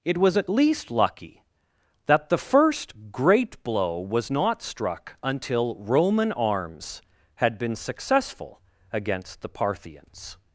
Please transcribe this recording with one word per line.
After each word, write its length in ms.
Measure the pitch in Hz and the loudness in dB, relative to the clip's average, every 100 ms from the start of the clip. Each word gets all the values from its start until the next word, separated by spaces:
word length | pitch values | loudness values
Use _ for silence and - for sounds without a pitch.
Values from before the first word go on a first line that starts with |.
It 140 | 170 175 | -2 2
was 200 | 190 165 | 4 2
at 140 | - | 0
least 420 | 220 294 311 - | 2 4 2 -2
lucky 540 | 117 98 - 85 _ _ _ _ _ _ _ - | 2 2 0 -20 _ _ _ _ _ _ _ 2
that 240 | 151 - | 2 4
the 80 | 175 | -2
first 760 | - 269 311 294 - 104 107 | 4 4 6 2 -12 -16 -12
great 500 | 110 143 220 240 - | 0 4 4 2 -8
blow 360 | - 107 90 85 | -4 0 0 -2
was 320 | 98 117 113 | -2 -2 0
not 320 | 139 196 226 | -2 0 -4
struck 560 | - - 104 82 - - | -10 -6 -6 -6 -12 -8
until 520 | 135 135 - 120 120 | -6 -6 -2 -2 -2
Roman 560 | 101 101 135 180 220 220 | -4 0 2 4 2 0
arms 680 | - 110 101 85 78 - - _ _ _ | 0 0 0 -4 -12 -14 -16 _ _ _
had 220 | - 117 104 | 0 0 0
been 180 | 117 | -4
successful 840 | 113 - - - 269 - - 76 - _ _ _ | -4 -8 -10 0 0 0 -12 -16 -16 _ _ _
against 500 | 110 101 95 - - | -6 -2 -4 -6 -12
the 80 | 101 | -12
Parthians. 880 | - 101 95 85 73 - - - - _ | -4 -2 -2 -12 -18 -20 -18 -18 -18 _